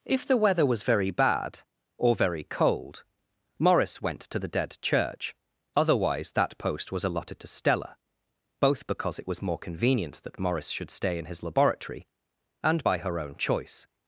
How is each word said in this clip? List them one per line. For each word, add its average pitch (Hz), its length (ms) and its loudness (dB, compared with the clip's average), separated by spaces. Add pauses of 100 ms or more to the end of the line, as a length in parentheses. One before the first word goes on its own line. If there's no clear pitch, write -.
If - 220 -2
the 262 100 4
weather 190 280 4
was 127 180 2
very 101 280 2
bad, 90 500 0 (360)
or 120 180 4
very 87 280 0
cold, 78 600 -2 (560)
Morris 160 420 4
went 85 200 -2
to - 180 -4
the 92 80 -4
dead 82 340 -2
Church, - 540 -2 (400)
otherwise 98 560 2
that - 260 0
post - 340 -4
was 92 120 -2
allotted 85 360 -2
to - 80 -8
Stella, - 500 0 (640)
both 139 280 2
because - 320 -2
it - 80 -8
was 90 140 -4
more 87 180 -2
convenient 87 640 0
that - 160 -12
Morris 90 300 0
should - 220 -6
stay 90 260 -2
in 82 80 -6
his 85 180 -8
laboratory, 87 640 0 (560)
and 156 200 2
by 92 160 2
her 87 200 -4
own 71 160 -6
choice. - 540 -4 (200)